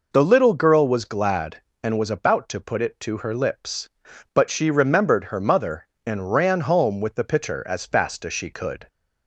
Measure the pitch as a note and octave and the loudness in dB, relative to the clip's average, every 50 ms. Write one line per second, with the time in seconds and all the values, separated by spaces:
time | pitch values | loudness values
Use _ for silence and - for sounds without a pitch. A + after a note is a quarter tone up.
0 | _ _ - C3+ C#3+ E3+ A#3 C4 C4 A#3+ F#3 C#3 D#3+ D#3+ D#3 D#3 D3 B2+ B2 A#2+ | _ _ 4 4 6 6 6 6 6 4 4 4 4 4 6 6 4 2 0 -2
1 | G#2+ _ A2+ G2+ G#2 G2+ F#2+ F2 D#2 D#2+ - - _ _ _ _ - A2+ A2+ A2 | -2 _ -4 -2 0 0 0 -2 -4 -8 -12 -18 _ _ _ _ -4 -2 -2 -2
2 | A2 G2+ G#2+ F#2+ - C#3 D3 - A#2+ _ - G2+ _ - A#2 G#2+ A#2 A#2 - _ | -2 -2 -4 -2 0 0 0 0 -2 _ -12 -12 _ -6 -4 -4 -4 -4 -6 _
3 | - A#2 G#2+ G#2+ - A2+ A2 A#2+ C3+ A2+ - _ - - - - - _ _ _ | -8 -8 -8 -6 -6 -8 -4 -2 -4 -4 -4 _ -12 -12 -10 -10 -12 _ _ _
4 | _ - - - - _ _ C#3 C3 - - - D#3 D#3 D3 C#3+ C3+ C3+ D3 F#3+ | _ -20 -20 -20 -20 _ _ 2 2 2 0 -2 0 2 2 2 2 4 2 2
5 | G#3+ D#3+ B2 G2+ G2 - G#2+ G2 G2 A#2+ F3 F#3 A#2 E2+ D#2 D#2 _ _ _ _ | 4 2 2 0 0 -6 -8 -4 0 0 0 0 0 -4 -8 -8 _ _ _ _
6 | _ A#2 A2 G2 F#2+ F#2 G#2+ C#3 F3 F#3 F#3 F3+ C3+ A2+ F3 F3+ C#3+ A2 G2+ G2 | _ -8 -6 -6 -4 -2 0 0 2 0 0 -2 0 0 0 2 2 0 -2 -2
7 | G#2 G#2+ _ - A2+ - - D3+ - - D#2+ C2+ - - F#2 F2+ - - - A2+ | -6 -4 _ -6 -4 -2 -2 -4 -2 -4 -8 -8 -6 -8 -8 -8 -6 -2 -2 -2
8 | E2+ D#2 - - - E2 - - F#2+ D#2+ _ - - D#2+ C2+ - - _ _ _ | -2 -2 -8 -12 -10 -10 -8 -8 -10 -10 _ -8 -8 -8 -8 -10 -16 _ _ _
9 | _ _ _ _ _ | _ _ _ _ _